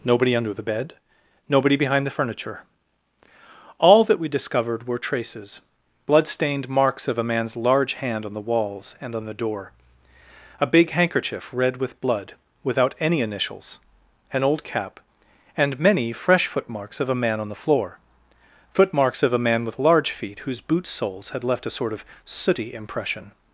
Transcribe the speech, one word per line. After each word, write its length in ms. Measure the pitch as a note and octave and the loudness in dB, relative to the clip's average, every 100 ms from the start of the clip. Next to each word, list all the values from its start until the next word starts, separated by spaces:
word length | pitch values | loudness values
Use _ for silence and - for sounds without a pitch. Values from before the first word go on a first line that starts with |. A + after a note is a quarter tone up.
Nobody 320 | B2+ A#2+ B2+ | 2 4 4
under 180 | A#2+ A2+ | 2 0
the 100 | G2 | -4
bed, 320 | G2+ A2 D3 - _ _ _ _ - | -4 -4 -6 -12 _ _ _ _ 0
nobody 280 | C#3 C#3 | 2 4
behind 320 | C#3+ C#3 C#3 C#3 | 2 2 0 -2
the 40 | |
furniture! 540 | - B2+ G#2+ - G#2 _ _ _ _ _ _ _ _ - - - - | -4 -4 -4 -10 -12 _ _ _ _ _ _ _ _ -20 -20 -20 2
All 240 | E3+ G#3+ | 8 8
that 140 | A3 F3 | 6 2
we 80 | D#3 | 0
discovered 600 | C3+ - B2+ A#2 A2+ A#2+ | -4 0 -2 -2 -4 -4
were 100 | A#2+ | -6
traces, 640 | - C3 A2+ A#2 G2+ - _ _ _ _ - | -4 -4 -4 -10 -12 -16 _ _ _ _ 4
blood 200 | D3+ D#3 | 4 4
stained 400 | - D3 C#3+ B2+ | -2 -2 -2 -2
marks 400 | C3+ C3+ - - | 2 2 0 -4
of 120 | A#2 | -2
a 40 | |
man's 320 | A#2 A2+ A2+ | -2 -2 -2
large 380 | A#2+ A#2+ C3+ C3 | -2 2 2 2
hand 300 | - C3 A2 | -4 -6 -6
on 80 | G#2+ | -6
the 80 | G#2 | -8
walls 540 | G#2+ A#2 G#2 G2+ - - | -2 0 0 -6 -12 -12
and 140 | B2+ | -8
on 120 | A2+ A2 | -8 -8
the 60 | |
door; 380 | G#2+ A2+ G#2 F#2 _ _ _ _ _ - - - - | -4 -4 -4 -10 _ _ _ _ _ -20 -20 -20 -4
a 80 | C3 | 4
big 260 | E3 E3 | 4 4
handkerchief 580 | D3+ E3+ C3 - G2 - | 0 0 0 -2 -8 -8
red 300 | B2 B2+ B2+ | -2 -2 -2
with 180 | B2+ - | -8 -4
blood, 320 | C3 A2 F#2+ - _ _ | -2 -2 -4 -20 _ _
without 300 | C#3 B2 C3 - | -2 2 0 0
any 220 | D#3+ E3+ | 0 0
initials, 600 | A2 G2+ - G2 - - _ _ _ _ _ | -2 -4 -6 -8 -14 -16 _ _ _ _ _
an 100 | C3 | 0
old 220 | C3+ D#3 | 0 0
cap, 360 | - A2+ F#2+ - _ _ _ _ _ | -2 -6 -6 -14 _ _ _ _ _
and 240 | - C#3+ C3 | 0 0 4
many 360 | F3 F#3 A#2 | 2 4 0
fresh 320 | A#2 - F3+ - | -2 2 4 2
footmarks 560 | C#3 - G#2+ G#2 - | -4 -6 -10 -10 -4
of 80 | C3 | -2
a 100 | B2+ | 0
man 180 | A#2+ A2 | 0 -2
on 120 | G#2+ | -6
the 120 | G#2 | -6
floor, 380 | - C#3 F#2 - _ _ _ _ _ _ _ | 2 2 2 -10 _ _ _ _ _ _ _
footmarks 500 | - F#3+ D3 C3 - | 4 4 4 2 4
of 120 | C3 | 2
a 100 | A#2+ | 4
man 220 | A#2+ A#2 A2+ | 2 2 0
with 120 | - | 0
large 340 | C#3+ E3 - | 4 4 2
feet 280 | - G2+ G2+ - | -6 -10 -8 -8
whose 160 | A#2+ | -8
boot 240 | - E3 - | -2 -2 -2
soles 460 | - G#2+ F#2 - | -4 -6 -6 -8
had 120 | C3 | -6
left 220 | A#2+ B2 A#2 | -2 -2 -2
a 100 | - | -4
sort 160 | A#2 | -4
of 140 | G#2+ - - | -6 -12 -20
sooty 480 | - - - E3+ A2 | -6 -2 0 0 -4
impression. 600 | A#2+ G#2+ - G2+ G#2 G#2 _ _ | -10 -8 -6 -6 -8 -10 _ _